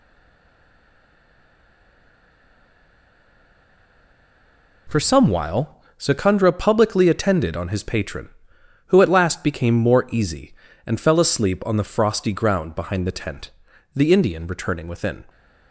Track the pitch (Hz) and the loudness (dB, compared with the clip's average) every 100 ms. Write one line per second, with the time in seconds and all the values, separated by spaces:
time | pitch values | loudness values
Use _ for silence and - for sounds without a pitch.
0 | _ _ _ _ _ _ _ _ _ _ | _ _ _ _ _ _ _ _ _ _
1 | _ _ _ _ _ _ _ _ _ _ | _ _ _ _ _ _ _ _ _ _
2 | _ _ _ _ _ _ _ _ _ _ | _ _ _ _ _ _ _ _ _ _
3 | _ _ _ _ _ _ _ _ _ _ | _ _ _ _ _ _ _ _ _ _
4 | _ _ _ _ _ _ _ _ - 151 | _ _ _ _ _ _ _ _ -4 -2
5 | - 269 190 87 76 90 156 - _ _ | 2 4 4 2 -2 -4 -4 -12 _ _
6 | - 139 202 208 185 180 - 220 220 185 | -4 0 0 4 2 2 0 2 2 4
7 | 180 156 - 190 92 85 87 107 - 113 | 2 2 0 0 0 -4 -6 -6 -4 -4
8 | 98 67 - - - _ _ _ _ 185 | -4 -10 -14 -20 -20 _ _ _ _ 4
9 | 175 185 175 - 151 - 120 117 117 123 | 6 4 2 0 -4 -2 0 2 4 2
10 | - 113 95 73 - - - - - 113 | 2 -4 -4 -6 -16 -20 -20 -18 -8 -2
11 | 156 160 165 - 101 92 110 107 104 - | 2 2 2 0 -2 -2 -4 -4 -4 -2
12 | 107 - 117 95 110 92 80 80 85 95 | -2 -2 -6 -2 -2 -2 -4 -10 -6 -4
13 | 90 - - 71 - _ _ _ _ 131 | -4 -6 -12 -12 -18 _ _ _ _ -2
14 | 151 196 131 80 85 90 - 85 85 85 | 2 4 2 -4 -8 -8 -6 -6 -8 -8
15 | 95 64 - _ _ _ _ | -8 -8 -18 _ _ _ _